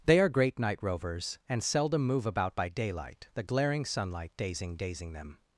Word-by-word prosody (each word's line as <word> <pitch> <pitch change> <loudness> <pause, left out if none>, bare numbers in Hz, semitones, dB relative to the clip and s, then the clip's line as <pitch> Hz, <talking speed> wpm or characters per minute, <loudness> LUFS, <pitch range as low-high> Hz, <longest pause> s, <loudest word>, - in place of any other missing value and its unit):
They 160 +3 +9
are 195 0 +7
great 130 -2 +3
night 105 -4 -1
rovers 90 -3 -3
and 120 -4 -1
seldom 150 0 +3
move 130 -1 +1
about 95 -4 0
by 90 - 0
daylight, 85 - -5
the - - -4
glaring 145 +3 +2
sunlight 90 -8 -3
dazing 90 -4 -4
dazing 90 -2 -6
them. 75 -2 -13
100 Hz, 185 wpm, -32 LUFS, 85-130 Hz, -, They